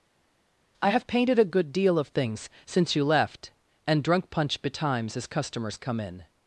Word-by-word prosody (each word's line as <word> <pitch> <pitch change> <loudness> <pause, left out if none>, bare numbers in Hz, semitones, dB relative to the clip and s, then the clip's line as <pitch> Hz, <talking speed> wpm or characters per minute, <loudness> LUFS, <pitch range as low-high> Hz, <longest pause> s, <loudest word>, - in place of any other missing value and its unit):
I 195 - +5
have 250 +3 +1
painted 245 +1 +2
a 230 - +9
good 180 -6 0
deal 185 -1 +3
of 145 - 0
things 115 -7 -4 0.2
since 175 -6 +1
you 145 -2 +2
left, 155 +1 +1 0.3
and 150 -1 +2
drunk 175 +4 +2
punch 155 -5 -1
betimes 135 -7 -3
as 125 - -6
customers 120 -8 -5
come 120 -3 -5
in. 90 -4 -10
150 Hz, 175 wpm, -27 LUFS, 125-185 Hz, 0.3 s, a